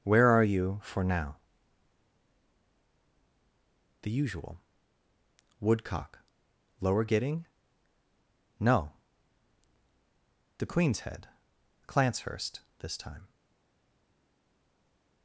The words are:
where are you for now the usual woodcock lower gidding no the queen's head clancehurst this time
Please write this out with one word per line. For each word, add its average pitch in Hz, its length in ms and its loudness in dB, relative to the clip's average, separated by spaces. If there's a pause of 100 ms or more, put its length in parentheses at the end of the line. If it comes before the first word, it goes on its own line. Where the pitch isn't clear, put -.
where 113 260 6
are 113 140 6
you 98 400 0
for - 200 -4
now 85 340 -2 (2750)
the 107 80 -6
usual 107 500 -6 (960)
woodcock 107 600 -2 (600)
lower 95 240 2
gidding 123 440 -2 (1120)
no 101 340 2 (1700)
the 120 80 -4
queen's 165 340 -2
head - 260 -14 (600)
clancehurst - 760 -2 (180)
this - 180 -10
time 80 320 -16 (2000)